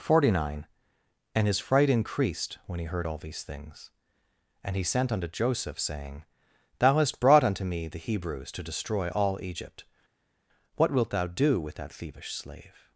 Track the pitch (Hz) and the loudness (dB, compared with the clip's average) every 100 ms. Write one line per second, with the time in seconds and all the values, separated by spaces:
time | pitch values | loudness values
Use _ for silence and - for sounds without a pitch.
0 | - 160 139 90 73 73 - _ _ _ | 6 6 6 4 0 -4 -12 _ _ _
1 | _ _ _ 110 104 98 - 135 143 120 | _ _ _ 0 2 0 2 4 6 4
2 | 107 - 117 80 - - - 87 82 90 | 0 0 -2 -2 -10 -10 -8 -6 -2 -2
3 | 82 78 80 - - 71 76 - - _ | -2 -4 -8 -10 -10 -10 -12 -16 -20 _
4 | _ _ _ _ _ _ 98 98 90 127 | _ _ _ _ _ _ -4 -2 0 0
5 | 127 104 87 - 120 123 78 - - 73 | 0 -2 -4 -2 -2 0 -6 -6 -6 -6
6 | 71 71 - _ _ _ _ _ 127 147 | -8 -12 -16 _ _ _ _ _ 4 4
7 | 151 - 127 151 123 95 95 87 82 80 | 0 2 6 8 6 0 -2 -4 -6 -8
8 | - 107 82 69 67 - 82 - - 107 | -4 -4 -2 -6 -8 -10 -8 -8 -4 -2
9 | 87 104 101 95 92 85 - - - _ | 0 2 0 0 -6 -8 -12 -16 -20 _
10 | _ _ _ _ _ _ _ - - 139 | _ _ _ _ _ _ _ 0 2 2
11 | 117 95 90 87 147 104 76 - 76 - | 0 0 -2 0 2 2 -2 -8 -12 -10
12 | 78 80 - - - 73 90 - _ | -12 -10 -12 -12 -12 -16 -18 -20 _